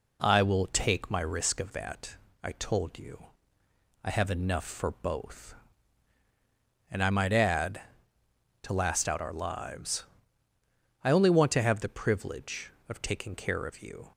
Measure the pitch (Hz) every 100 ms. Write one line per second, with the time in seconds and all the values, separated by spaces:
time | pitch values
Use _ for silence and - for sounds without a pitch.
0 | _ _ 104 101 101 95 95 - - 90
1 | - 92 82 85 - - 98 - - -
2 | - - _ _ - - - 107 85 -
3 | - - - _ _ _ _ _ _ _
4 | - 110 98 87 92 87 - - 80 -
5 | 87 71 - - - - _ _ _ _
6 | _ _ _ _ _ _ _ _ _ 98
7 | 95 98 95 107 104 80 85 101 - -
8 | _ _ _ _ _ _ - 95 90 80
9 | - 78 80 80 87 - - - - -
10 | - _ _ _ _ _ _ _ _ _
11 | 131 170 196 165 147 135 117 107 - -
12 | - 104 - 65 - - - _ - 113
13 | - 101 110 92 - 87 - - 104 -
14 | -